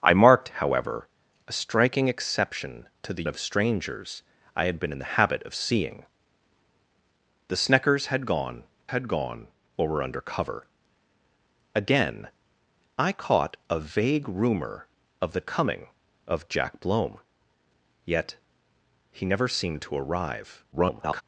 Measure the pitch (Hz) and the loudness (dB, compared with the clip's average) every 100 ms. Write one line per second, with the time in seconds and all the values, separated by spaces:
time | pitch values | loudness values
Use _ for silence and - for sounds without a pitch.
0 | - 90 117 127 - - 71 64 58 57 | 8 10 10 10 4 -4 0 0 -2 -8
1 | - _ _ _ - - - 113 127 135 | -10 _ _ _ -10 -10 0 2 4 4
2 | 131 123 - - 101 - 67 58 - _ | 0 -2 -4 -2 -2 -4 -10 -12 -18 _
3 | - 87 80 - - 101 110 104 - 82 | -8 -4 -4 -6 -4 0 2 0 -4 -10
4 | - - _ _ _ - 87 82 78 69 | -12 -16 _ _ _ -2 -2 -2 -6 -6
5 | 65 - 104 - - - - 117 69 - | -2 2 2 2 -6 -10 -2 0 0 -8
6 | - _ _ _ _ _ _ _ _ _ | -20 _ _ _ _ _ _ _ _ _
7 | _ _ _ _ - 92 - 131 - 139 | _ _ _ _ -6 -4 2 4 4 0
8 | - 135 123 80 64 60 - _ - 127 | 0 -4 0 -2 -2 -8 -16 _ -6 -6
9 | 123 85 69 58 110 _ _ - 78 76 | -2 -4 -4 -8 -14 _ _ -2 0 0
10 | 65 64 - - 73 52 - _ _ _ | -2 -6 -6 -4 -4 -6 -14 _ _ _
11 | _ _ _ _ _ _ _ - 101 139 | _ _ _ _ _ _ _ -4 2 2
12 | 80 53 52 _ _ _ _ _ _ - | 2 -4 -16 _ _ _ _ _ _ -2
13 | 165 - - 101 73 - _ 82 78 - | -2 -2 0 2 2 -6 _ -4 0 0
14 | 117 151 131 92 120 101 60 52 - _ | 2 0 -2 0 0 0 -2 -10 -16 _
15 | _ _ 85 90 - - 135 58 - _ | _ _ -2 -2 -4 0 0 -2 -10 _
16 | _ _ - 82 - - 65 - 90 110 | _ _ -4 -4 -2 -4 -4 -4 0 0
17 | 73 - _ _ _ _ _ _ _ _ | 0 -6 _ _ _ _ _ _ _ _
18 | - 82 - - _ _ _ _ _ _ | -2 -2 -2 -12 _ _ _ _ _ _
19 | _ - 92 98 123 - 90 76 - 71 | _ -6 -2 0 0 -2 -4 -6 -6 -6
20 | 67 87 82 55 - - _ - 90 58 | -4 -4 -4 -8 -12 -20 _ 0 0 0
21 | - - | -6 -6